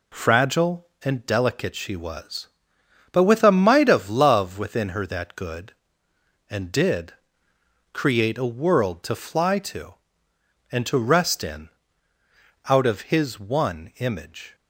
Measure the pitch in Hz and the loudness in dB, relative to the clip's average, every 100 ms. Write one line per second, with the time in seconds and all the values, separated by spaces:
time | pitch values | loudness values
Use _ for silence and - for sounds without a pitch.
0 | _ - - 117 135 165 170 175 _ _ | _ -2 2 4 2 0 -2 -4 _ _
1 | - 135 - 110 123 - 98 - - 92 | -6 -6 -2 0 0 -2 -10 -8 -10 -8
2 | 82 73 - - - _ _ _ _ _ | -8 -12 -12 -16 -16 _ _ _ _ _
3 | _ 180 185 220 214 185 196 277 269 135 | _ 2 4 6 6 6 6 6 6 2
4 | 95 110 147 110 92 95 104 120 101 101 | 2 2 4 4 0 -6 -6 -4 -4 -4
5 | 92 92 85 - 87 82 101 _ _ _ | -6 -8 -10 -10 -10 -10 -14 _ _ _
6 | _ _ _ _ _ 104 90 131 185 92 | _ _ _ _ _ -10 -4 -2 0 -2
7 | 82 - _ _ _ _ _ _ _ - | -6 -20 _ _ _ _ _ _ _ -2
8 | 147 117 110 110 127 117 165 160 98 85 | 0 2 0 -2 -6 -4 0 2 2 -4
9 | - 113 - 160 175 196 196 85 80 _ | -8 -8 -4 -2 0 -2 -6 -12 -14 _
10 | _ _ _ _ _ _ _ 123 117 135 | _ _ _ _ _ _ _ -6 -2 -2
11 | 117 165 170 - 80 76 78 _ _ _ | 2 0 0 -6 -8 -12 -16 _ _ _
12 | _ _ _ _ _ _ - 135 127 101 | _ _ _ _ _ _ 0 2 2 -4
13 | - 160 143 104 101 143 131 80 85 - | -2 -2 -2 -8 -6 -2 -2 -6 -14 -6
14 | 127 92 - - - _ | -6 -6 -10 -18 -20 _